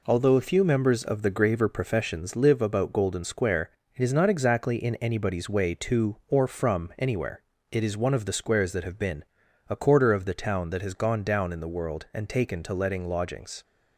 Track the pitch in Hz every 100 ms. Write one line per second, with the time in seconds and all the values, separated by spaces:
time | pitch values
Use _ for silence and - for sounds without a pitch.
0 | - 120 131 131 - 180 190 135 131 117
1 | - 107 104 98 107 113 107 - 90 113
2 | - 82 87 110 143 131 107 101 90 107
3 | 98 92 85 - 120 85 82 _ _ -
4 | 123 143 196 180 127 117 127 120 120 113
5 | 117 113 101 90 85 101 87 85 - 120
6 | 110 104 _ 139 131 - 127 92 85 -
7 | 131 101 67 - _ _ _ 113 107 104
8 | 123 135 98 - - 107 92 90 90 92
9 | 98 73 - _ _ _ _ 104 - 143
10 | 123 104 95 90 107 95 85 90 98 92
11 | 110 113 101 104 90 85 82 85 82 78
12 | - 107 107 127 123 87 - 92 95 95
13 | 87 87 87 - - - _ _ _